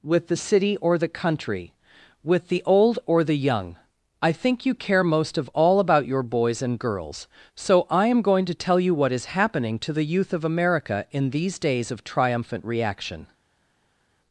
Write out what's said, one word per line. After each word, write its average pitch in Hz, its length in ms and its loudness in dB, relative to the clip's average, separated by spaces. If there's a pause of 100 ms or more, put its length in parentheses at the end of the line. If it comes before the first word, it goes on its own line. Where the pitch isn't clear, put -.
With 160 260 0
the 170 80 0
city 202 400 2
or 170 200 2
the 165 140 -2
country? 110 640 -4 (480)
With 165 240 0
the 175 180 -2
old 208 400 4
or 165 180 2
the 151 140 0
young? 110 400 -2 (420)
I 160 120 2
think 254 340 -2
you 262 80 0
care 190 300 0
most 160 340 0
of 139 120 -4
all 175 300 4
about 160 280 2
your 131 160 -2
boys 117 400 0
and 120 160 -4
girls, 92 480 -6 (280)
so 180 340 4
I 185 180 2
am 240 160 2
going 190 220 2
to 180 100 -6
tell 185 240 0
you 180 160 2
what 139 160 0
is 127 260 -6
happening 131 420 -2
to - 140 -8
the 151 120 -2
youth 180 280 -2
of 160 100 -4
America 160 680 -2
in 139 180 -2
these 165 300 -4
days 123 320 -2
of 113 120 -10
triumphant 120 640 -4
reaction. 107 600 -6 (1040)